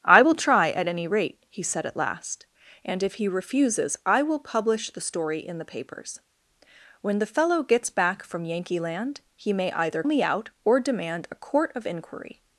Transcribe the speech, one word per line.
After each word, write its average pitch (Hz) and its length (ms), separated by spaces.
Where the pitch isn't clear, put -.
"I 202 180
will 320 140
try 202 340
at 175 180
any 170 200
rate," 190 320
he - 120
said 165 240
at 117 100
last; - 500
"and 185 180
if 196 120
he 208 120
refuses 190 760
I 220 160
will 302 180
publish 220 520
the - 100
story 160 440
in 170 120
the 160 100
papers. - 540
When 208 160
the 208 140
fellow 330 320
gets 240 260
back 185 340
from 170 220
Yankee 175 340
land 180 400
he - 160
may 185 220
either 160 300
me 285 180
out 165 280
or 240 160
demand 170 500
a - 120
court - 340
of 233 120
inquiry. - 540